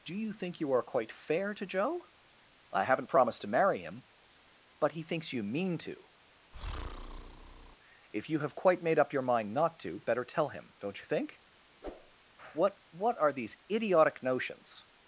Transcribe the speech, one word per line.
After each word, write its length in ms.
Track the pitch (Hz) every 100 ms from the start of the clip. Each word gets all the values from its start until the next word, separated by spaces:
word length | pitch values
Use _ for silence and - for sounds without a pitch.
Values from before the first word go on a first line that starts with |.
"Do 100 | -
you 180 | 190 220
think 260 | 196 180 170
you 120 | 147
are 120 | 127
quite 280 | - 127 113
fair 420 | - - 160 196
to 120 | 208
Joe?" 420 | 190 190 226 349 - - - - - - -
"I 120 | 98
haven't 240 | 107 131 123
promised 340 | 135 123 -
to 60 | 101
marry 320 | 123 190 123
him." 280 | 80 107 - - - - - - - -
"But 140 | 147
he 80 | 156
thinks 320 | 156 170 160
you 100 | 127
mean 340 | 101 139 190 165
to. 300 | - - - - - - - - - - - - - - - - - - - - - - -
If 160 | 104 -
you 120 | 151
have 160 | 147 -
quite 260 | 185 180
made 160 | 165 156
up 140 | 143
your 100 | 139
mind 320 | 127 120 104
not 240 | 120 160 -
to, 200 | 87 98
better 240 | - 117
tell 240 | 123 - 143
him, 260 | 87 57 -
don't 180 | 101 -
you 60 |
think? 380 | - 151 254 - - - - - - - - - - - -
What 280 | 147 190 - -
what 260 | 165 220 226
are 140 | 151
these 240 | 131 110 - -
idiotic 520 | 214 220 170 147 -
notions?" 640 | 127 127 - - - - - -